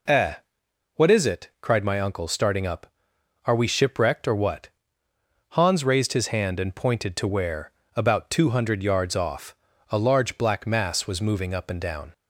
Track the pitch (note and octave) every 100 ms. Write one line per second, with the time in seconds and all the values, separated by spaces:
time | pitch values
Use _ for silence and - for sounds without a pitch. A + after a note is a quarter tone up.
0 | - C#3+ F2 - _ _ _ _ _ -
1 | E3 A3 C3 F2 - _ - A2+ G2+ G2+
2 | G2 - E2 - G#2+ G2 F#2 E2 - _
3 | _ _ _ _ - A#2+ A#2 - C3+ -
4 | A2+ D3+ - G#2 G2+ D#2 - _ _ _
5 | _ _ _ _ _ - F3 F#3 C3 C3
6 | B2+ B2+ G#2+ A2 G2 F2+ F#2+ - B2+ A#2+
7 | G2+ F2+ G#2 G2+ F2 D#2 - _ _ -
8 | A2+ G#2 - - D#3+ B2 A2+ G#2 G2 F#2+
9 | F2+ G2+ E2+ C#2 - _ _ _ _ G#2+
10 | A2+ C3+ A#2+ - A#2 G2+ A2 A2 F#2 -
11 | - F2+ G#2+ G2+ F#2 F#2 - F2+ F2 D#2
12 | D2 _